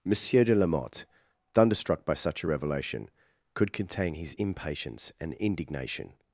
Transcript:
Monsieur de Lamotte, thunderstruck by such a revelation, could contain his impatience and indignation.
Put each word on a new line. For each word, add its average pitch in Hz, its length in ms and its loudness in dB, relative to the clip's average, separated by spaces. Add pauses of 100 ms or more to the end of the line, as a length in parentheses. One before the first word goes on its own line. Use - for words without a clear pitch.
Monsieur 110 400 4
de 113 120 6
Lamotte, 82 500 0 (480)
thunderstruck 110 520 4
by 80 100 0
such - 280 -2
a 87 40 -2
revelation, 71 640 -4 (440)
could 101 180 2
contain 92 420 -4
his 80 220 -10
impatience 76 840 -6
and 80 140 -6
indignation. 76 800 -4 (180)